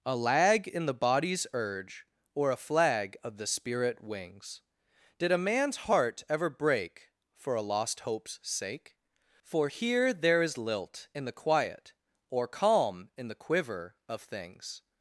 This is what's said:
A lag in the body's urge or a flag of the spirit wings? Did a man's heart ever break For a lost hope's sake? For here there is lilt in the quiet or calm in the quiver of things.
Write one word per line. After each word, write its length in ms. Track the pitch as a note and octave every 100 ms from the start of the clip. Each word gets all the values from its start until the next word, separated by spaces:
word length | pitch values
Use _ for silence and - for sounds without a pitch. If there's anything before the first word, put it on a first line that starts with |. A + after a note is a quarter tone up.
A 120 | B2+
lag 520 | B2 A#2 C#3+ F#3 A3 F#3+
in 200 | E3+ D#3+
the 80 |
body's 500 | B2 B2 C3+ E3+ F3+ -
urge 540 | B2 G#2+ F#2+ F#2+ - - _ _
or 160 | C#3+ C#3+
a 80 | B2
flag 600 | - D3+ E3 A2+ G2+ -
of 160 | A#2+ G#2
the 80 |
spirit 580 | G#2 - A#2+ B2 B2 A#2
wings? 600 | G#2+ G2+ F2+ G2+ - - _ _ _ _ _ _
Did 140 | F3
a 40 | F3+
man's 380 | F#3 B3 C#4+
heart 480 | - - G3 A#2+ - -
ever 200 | D#3 E3+
break 640 | B2+ D3+ B2 F2 - _ _ _
For 220 | _ -
a 60 | A#2
lost 400 | G#2 G#2 A#2 -
hope's 380 | - A2 - -
sake? 540 | - - G2 C#3 - _ _ _ _ _
For 240 | - E3
here 480 | C#3+ - A#3 B3 B3+
there 300 | F#3 E3 E3+
is 140 | E3 B2+
lilt 500 | A2+ G#2+ F2 - -
in 100 | D3
the 80 | B2+
quiet 600 | - D#3 D#3 G#2+ - - _ _ _ _
or 180 | B2+ B2
calm 600 | - G3+ A3 A#2 F2+ F#2 -
in 100 | A#2+
the 80 |
quiver 600 | G#2+ - E3+ C3+ F#2+ F2 _ -
of 140 | A2+
things. 600 | - G#2+ F2 - - - _ _